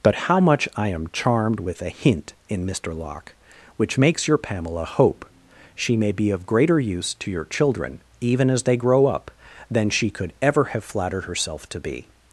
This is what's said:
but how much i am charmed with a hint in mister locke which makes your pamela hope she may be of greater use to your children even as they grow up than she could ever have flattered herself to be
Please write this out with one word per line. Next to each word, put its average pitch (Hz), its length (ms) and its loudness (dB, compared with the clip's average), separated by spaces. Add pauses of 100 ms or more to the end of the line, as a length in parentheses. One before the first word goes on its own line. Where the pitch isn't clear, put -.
but 104 120 6
how 180 240 2
much 165 360 4
i 107 120 -2
am 82 260 -4
charmed 113 460 0
with 87 240 -6
a 90 60 -6
hint - 480 0 (120)
in 90 180 -4
mister 92 300 -6
locke 76 400 -12 (400)
which 110 240 0
makes 156 300 2
your 151 80 4
pamela 82 480 -6
hope - 400 2 (500)
she - 220 -2
may 104 160 0
be 104 180 0
of 92 160 -4
greater 151 320 4
use 92 360 -4
to - 160 -10
your 82 140 -4
children 90 560 -2 (200)
even 123 280 2
as 127 140 2
they 123 140 2
grow 127 300 4
up 95 240 -2 (380)
than 110 200 2
she 107 200 0
could 92 320 -6
ever 143 240 2
have - 200 -6
flattered 92 400 -4
herself 82 460 -8
to 82 100 -10
be 64 280 -10 (240)